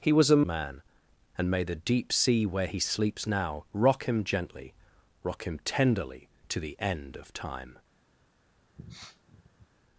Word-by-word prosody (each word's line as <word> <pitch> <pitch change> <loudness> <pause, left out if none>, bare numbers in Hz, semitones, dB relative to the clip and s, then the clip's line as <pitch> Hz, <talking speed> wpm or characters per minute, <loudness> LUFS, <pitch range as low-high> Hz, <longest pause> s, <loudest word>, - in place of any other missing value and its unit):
He 155 - +3
was 155 0 +7
a 145 -1 +8
man 75 -4 -5 0.6
and 90 0 -1
may 90 -1 +1
the 85 0 -4
deep 120 +10 -1
sea 115 -4 +5
where 95 -1 -2
he 95 +1 -6
sleeps 105 +3 0
now 95 -8 -2
rock 130 +6 +3
him 115 -4 +1
gently, 85 -9 -5 0.5
rock - - -6
him - - -5
tenderly 100 - 0 0.2
to - - -1
the 75 -2 -9
end 80 -10 -4
of - - -17
time! 65 0 -10
95 Hz, 145 wpm, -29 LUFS, 75-115 Hz, 0.6 s, a